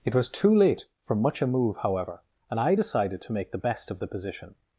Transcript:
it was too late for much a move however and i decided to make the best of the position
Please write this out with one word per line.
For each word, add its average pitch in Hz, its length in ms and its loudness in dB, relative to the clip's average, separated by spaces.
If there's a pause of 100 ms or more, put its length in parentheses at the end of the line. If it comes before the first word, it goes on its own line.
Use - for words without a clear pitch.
it 120 120 -2
was 127 140 2
too 208 260 4
late 190 300 4 (160)
for - 140 -2
much 113 260 0
a 135 60 2
move 123 300 2
however 92 440 -4 (280)
and 110 100 -2
i 147 160 2
decided 104 480 0
to - 100 -10
make 101 200 -4
the 113 60 -6
best 117 340 -4
of 90 80 -6
the - 80 -6
position - 480 -10 (240)